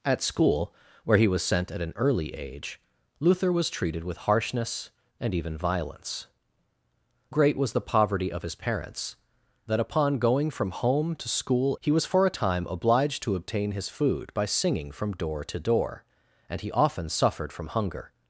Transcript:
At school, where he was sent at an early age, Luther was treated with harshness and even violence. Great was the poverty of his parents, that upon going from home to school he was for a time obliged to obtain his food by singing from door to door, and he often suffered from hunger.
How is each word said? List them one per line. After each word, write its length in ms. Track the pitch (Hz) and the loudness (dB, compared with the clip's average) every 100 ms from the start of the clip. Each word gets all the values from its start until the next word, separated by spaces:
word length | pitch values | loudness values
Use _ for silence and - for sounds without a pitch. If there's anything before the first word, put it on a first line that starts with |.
At 200 | 139 131 | 0 0
school, 500 | - - 147 76 - _ - - | -2 2 4 4 -2 _ -20 -12
where 160 | - 107 | 4 6
he 80 | 110 | 6
was 160 | 90 | 4
sent 260 | - 90 90 | 2 0 0
at 120 | 87 | -4
an 120 | 82 | -4
early 380 | - 131 107 76 | 0 2 2 -2
age, 480 | - 69 69 - - _ _ _ _ | -6 -8 -10 -12 -16 _ _ _ _
Luther 320 | 160 185 185 | 2 2 2
was 180 | 175 165 | 0 -2
treated 340 | - 85 82 | -2 -2 -2
with 140 | 85 85 | -6 -4
harshness 720 | - 110 - 127 117 - - _ _ _ | 2 2 2 -2 -4 -6 -12 _ _ _
and 140 | 123 | -2
even 240 | 90 80 80 | 0 -2 -2
violence. 680 | 87 90 73 69 - - - _ _ _ _ _ _ _ _ _ _ | 0 0 -2 -8 -12 -12 -14 _ _ _ _ _ _ _ _ _ _
Great 280 | 151 147 - | 2 2 2
was 180 | 135 | 0
the 60 | 123 | -2
poverty 520 | - 113 104 98 92 | 2 2 2 0 -2
of 100 | 90 | -4
his 120 | 85 | -8
parents, 640 | - 120 104 - - - - _ _ _ _ - | -6 -4 -4 -6 -10 -12 -14 _ _ _ _ -2
that 140 | 110 | 0
upon 380 | 113 156 143 139 | 0 2 2 2
going 320 | 117 131 151 | 2 2 0
from 200 | - 101 | -2 -4
home 460 | - 120 143 160 | 0 0 2 0
to 140 | 165 - | -4 -4
school 480 | - - 123 135 - | -6 0 2 2 0
he 100 | - | 0
was 160 | 156 - | 0 2
for 200 | 185 190 | 2 2
a 40 | |
time 360 | - 101 90 87 | 2 0 0 -2
obliged 560 | 90 117 120 147 - | 0 4 4 2 -2
to 140 | - 95 | -2 -2
obtain 360 | - 107 104 | -2 -2 -2
his 160 | 98 - | -4 -8
food 440 | - 147 80 - | 0 0 0 -2
by 100 | - | -4
singing 480 | 104 - 185 110 73 | -2 0 0 0 -4
from 200 | - 104 | -6 -6
door 320 | 95 80 78 | -2 -4 -4
to 160 | 73 87 | -6 -4
door, 440 | 95 117 73 - _ _ _ _ _ | 2 2 0 -6 _ _ _ _ _
and 100 | 85 | -8
he 120 | 104 | -4
often 360 | - 151 - 82 | 0 0 0 -6
suffered 440 | - 117 - 78 | 0 0 0 -8
from 160 | - 78 | -8 -4
hunger. 440 | 113 101 69 - _ | -2 -2 -6 -12 _